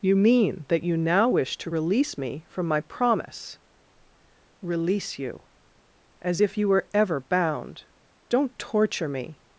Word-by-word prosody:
"You 195 +1 +4
mean 205 -5 +4
that 165 -1 +2
you 170 -1 -1
now 175 +8 +4
wish 135 - +1
to 165 - -8
release 175 - 0
me 140 +3 -6
from 180 -2 -4
my 155 -1 +1
promise?" 235 +9 -2 1.0
"Release 175 0 -2
you? 135 -2 -8 0.8
As 180 +2 0
if 205 0 +2
you 210 -1 +1
were 195 -1 +2
ever 200 -9 +2
bound! 160 +2 -2 0.4
Don't 255 0 0
torture 215 -6 0
me!" 140 +2 -7
180 Hz, 145 wpm, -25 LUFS, 160-210 Hz, 1.0 s, You